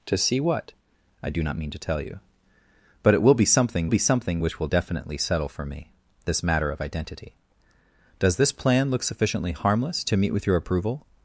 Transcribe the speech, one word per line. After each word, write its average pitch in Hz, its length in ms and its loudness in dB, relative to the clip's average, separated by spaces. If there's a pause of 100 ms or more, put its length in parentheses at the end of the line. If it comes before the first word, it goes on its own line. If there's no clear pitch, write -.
To 98 100 0
see - 220 0
what, 151 320 -2 (520)
I - 60 -4
do 80 140 -2
not 76 140 -2
mean 76 140 -6
to - 80 -12
tell 78 220 -4
you, - 180 -12 (840)
but 104 100 8
it 101 80 4
will 123 120 8
be 131 120 4
something 92 440 2
be 101 120 2
something 92 440 0
which 80 180 -2
will 80 80 -2
definitely 80 520 -2
settle 76 320 -2
for - 160 -10
me 71 260 -12 (340)
this - 180 -4
matter 78 280 2
of 73 100 -8
identity. - 520 -8 (840)
Does 92 180 4
this 139 160 2
plan 131 380 2
look 127 120 -2
sufficiently 90 500 -2
harmless 113 520 0
to 104 120 0
meet 98 160 2
with 98 140 -2
your 92 100 4
approval?" 92 500 -2 (180)